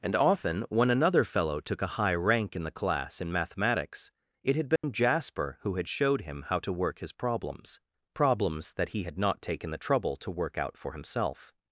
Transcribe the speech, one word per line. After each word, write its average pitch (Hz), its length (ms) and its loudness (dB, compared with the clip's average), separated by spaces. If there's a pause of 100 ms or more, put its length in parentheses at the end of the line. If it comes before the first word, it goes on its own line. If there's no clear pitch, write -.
And 98 120 0
often 107 540 2
when 117 200 4
another 147 340 4
fellow 80 360 0
took - 220 -4
a 95 140 -4
high 98 200 2
rank 101 400 2
in 87 80 -2
the 80 140 -6
class 78 440 -2
in 85 100 -4
mathematics 90 800 -2 (320)
it 135 120 2
had 147 120 -2
been 151 240 2
Jasper 117 720 0
who 98 140 -2
had 90 120 -2
showed 139 340 0
him 73 260 -8
how 92 140 0
to 98 120 -4
work 87 240 -2
his 80 140 -6
problems, - 680 -4 (360)
problems 104 580 2
that 87 160 0
he 104 160 -4
had 82 160 -6
not 98 240 0
taken 80 300 -4
the 78 120 -6
trouble 90 340 2
to - 120 -6
work 82 280 -4
out 71 200 -4
for 69 140 -6
himself. 78 600 -4 (200)